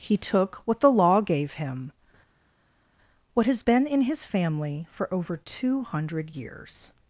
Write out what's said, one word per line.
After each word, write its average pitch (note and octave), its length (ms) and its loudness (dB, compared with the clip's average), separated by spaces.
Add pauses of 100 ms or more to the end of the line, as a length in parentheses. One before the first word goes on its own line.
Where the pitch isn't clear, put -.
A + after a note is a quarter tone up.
He G#3 160 2
took - 480 0
what A3+ 140 -2
the C#4+ 100 8
law G3+ 320 6
gave D3 320 -2
him, C3 380 -8 (1400)
what A#3 140 2
has B3+ 160 0
been B3 260 4
in C#4+ 160 0
his C#4 240 -2
family D#3 640 -2
for - 240 -6
over F3 240 -4
two B3+ 460 -4
hundred D#3+ 480 -6
years. - 640 -14 (180)